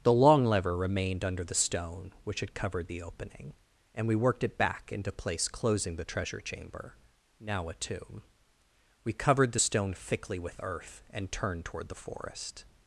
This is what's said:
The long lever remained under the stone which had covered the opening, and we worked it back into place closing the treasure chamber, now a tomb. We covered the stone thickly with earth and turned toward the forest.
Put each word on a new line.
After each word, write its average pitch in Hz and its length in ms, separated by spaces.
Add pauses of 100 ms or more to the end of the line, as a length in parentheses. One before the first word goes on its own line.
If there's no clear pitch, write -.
The 143 100
long 131 320
lever 92 300
remained 95 480
under 92 200
the 85 100
stone 85 600 (100)
which 104 160
had - 160
covered 90 340
the 85 140
opening, 104 500 (420)
and 113 140
we 110 80
worked 123 300
it - 120
back - 360
into 101 180
place - 380
closing 98 480
the 85 80
treasure - 340
chamber, - 560 (420)
now 101 300
a 82 60
tomb. - 480 (840)
We 113 80
covered 131 400
the 117 80
stone 101 360
thickly - 440
with 87 240
earth - 480
and 98 220
turned 87 340
toward 80 220
the - 80
forest. - 680 (200)